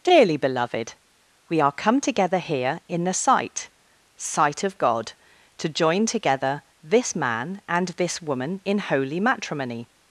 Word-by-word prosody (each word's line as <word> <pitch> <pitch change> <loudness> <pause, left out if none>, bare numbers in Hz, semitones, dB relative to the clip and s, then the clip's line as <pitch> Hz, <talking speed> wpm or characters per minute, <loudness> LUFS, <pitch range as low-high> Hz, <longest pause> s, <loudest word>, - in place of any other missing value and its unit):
"Dearly 310 - +8
beloved, 125 -5 -2 0.5
we 160 -2 +1
are 140 -1 +5
come 215 - +2
together 195 -10 +1
here 145 -2 -2
in 175 -1 -3
the 185 +1 0
sight - - +2 0.5
sight 145 +5 0
of 195 0 -3
God 115 0 0 0.5
to 175 - -2
join 165 +7 +2
together 140 - 0 0.2
this 220 +10 +2
Man 170 - -3
and 175 +2 0
this 175 -1 -2
Woman 155 +4 -5
in 200 +1 +1
Holy 145 -3 -1
Matrimony... 135 - -2
170 Hz, 145 wpm, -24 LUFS, 135-195 Hz, 0.5 s, Dearly